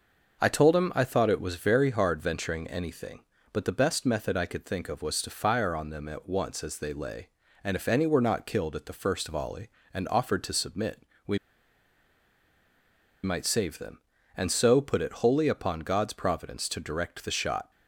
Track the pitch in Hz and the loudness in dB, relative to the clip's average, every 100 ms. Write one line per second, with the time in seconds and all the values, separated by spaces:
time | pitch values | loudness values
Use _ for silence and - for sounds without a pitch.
0 | _ _ _ _ 104 - 151 175 180 - | _ _ _ _ 0 6 6 6 2 0
1 | 127 123 107 85 90 85 104 120 139 113 | 2 4 4 2 0 -2 2 4 4 2
2 | 92 80 85 80 - 82 80 87 87 - | 2 2 -2 -2 -4 -4 -4 -6 -6 -8
3 | - 82 _ _ _ 107 95 92 131 - | -14 -14 _ _ _ -4 -2 2 2 2
4 | 131 107 - 92 87 - - 92 85 76 | 0 0 0 -2 -2 -6 -6 -6 -4 -6
5 | 76 - - - 104 120 98 80 76 76 | -4 -4 -6 -2 0 2 0 -2 -6 -8
6 | 73 76 - 92 85 - - - 76 71 | -8 -10 -2 -2 -2 -6 -8 -6 -6 -6
7 | 67 55 - _ _ _ 101 95 - 123 | -8 -8 -14 _ _ _ -2 -2 2 2
8 | 160 147 120 95 - 110 80 - - - | 4 4 4 2 0 -2 0 -6 -10 -4
9 | 101 92 - 76 65 - 110 _ _ 95 | -2 -2 -2 -4 -4 -8 -12 _ _ -6
10 | 90 113 - 92 - 95 - 90 104 - | 0 0 2 -2 0 -4 -4 -4 -4 -6
11 | _ _ - 101 _ _ _ _ _ _ | _ _ -4 -4 _ _ _ _ _ _
12 | _ _ _ _ _ _ _ _ _ _ | _ _ _ _ _ _ _ _ _ _
13 | _ _ 95 85 - 117 90 - 52 - | _ _ -4 -2 0 0 -2 -6 -16 -16
14 | _ _ _ - 95 - - 131 139 - | _ _ _ -4 -2 4 6 6 4 -2
15 | 80 - 117 139 151 - 95 82 80 95 | -2 2 2 4 2 0 -4 -4 -2 0
16 | 107 - 95 82 - - - - 78 78 | -2 -2 -2 -2 -6 -8 -6 -6 -6 -4
17 | 85 - - - - 53 - _ | -4 -6 -6 -4 -2 -4 -6 _